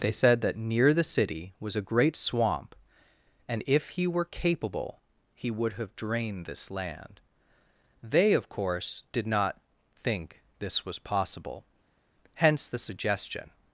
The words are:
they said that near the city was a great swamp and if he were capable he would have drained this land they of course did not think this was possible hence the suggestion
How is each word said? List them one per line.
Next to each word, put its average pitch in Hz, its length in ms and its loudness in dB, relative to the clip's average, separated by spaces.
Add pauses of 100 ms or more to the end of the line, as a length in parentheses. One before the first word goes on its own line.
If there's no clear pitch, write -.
they 107 100 2
said 120 300 4
that 104 160 0
near 113 360 4
the 165 100 2
city 92 560 0
was 104 160 -6
a 107 60 2
great 117 340 2
swamp 107 600 0 (720)
and 117 200 -4
if 143 240 2
he 180 160 -2
were 175 180 0
capable - 760 -2 (340)
he 120 160 -4
would 110 220 0
have 98 220 -8
drained 110 520 -4
this - 240 -10
land 95 500 -8 (800)
they 165 300 4
of 123 160 0
course 90 540 -2 (100)
did 110 140 -2
not 104 300 0 (460)
think 95 380 -4 (180)
this - 260 -4
was 90 140 -8
possible 95 680 -2 (680)
hence 151 320 4
the 120 120 -4
suggestion - 720 -2 (240)